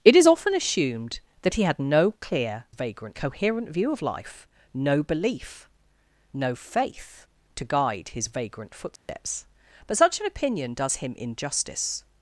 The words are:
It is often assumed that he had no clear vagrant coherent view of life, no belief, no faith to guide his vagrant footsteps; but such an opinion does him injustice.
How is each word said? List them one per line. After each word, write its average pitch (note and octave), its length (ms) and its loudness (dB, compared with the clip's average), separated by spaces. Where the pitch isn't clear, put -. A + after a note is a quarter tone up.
It B3 120 10
is F4 100 10
often E4 300 6
assumed B2 640 -2
that F3+ 120 2
he A3 80 2
had E3 160 0
no D3+ 340 4
clear A2+ 480 -4
vagrant A2 480 -10
coherent A3 560 -4
view F#3+ 220 0
of C#4 100 -6
life, - 460 -8
no C#3 300 2
belief, E3 680 -4
no C3 220 -2
faith - 720 -6
to - 100 -8
guide B2 460 0
his A#2 160 -6
vagrant A2 480 -8
footsteps; - 720 -12
but G#3 100 -4
such E4+ 240 4
an G#4 60 -4
opinion F3+ 480 -2
does C3+ 220 -2
him C3 200 -8
injustice. - 840 -6